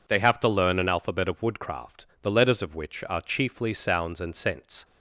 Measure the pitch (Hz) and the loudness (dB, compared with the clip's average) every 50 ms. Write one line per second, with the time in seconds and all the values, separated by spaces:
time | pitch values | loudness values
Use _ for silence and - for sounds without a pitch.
0 | _ _ 110 98 104 120 117 - - 117 104 98 92 90 90 92 90 92 90 87 | _ _ 0 4 4 4 4 4 2 2 4 4 4 4 4 2 2 2 0 0
1 | - - 87 92 92 95 87 _ - 117 104 - - - 78 64 58 - _ - | -2 -2 -2 -2 -2 -2 -2 _ -2 -4 -4 -4 -8 -8 -8 -10 -12 -16 _ -20
2 | - _ _ _ - 104 104 113 127 127 120 - 101 80 78 80 76 - - - | -20 _ _ _ -4 2 4 4 6 6 4 0 -2 -6 -6 -10 -10 -8 -10 -12
3 | - - 87 85 - - - - 135 123 - - 117 113 107 - - - 90 87 | -6 -4 -4 -4 -4 -4 -2 -2 -2 -4 -2 -4 -4 -4 -4 -2 0 0 0 0
4 | 85 85 85 - 90 85 82 - - 107 82 - _ _ - - - _ _ _ | 0 -4 -4 -6 -8 -8 -8 -2 -2 -2 -2 -2 _ _ -14 -14 -14 _ _ _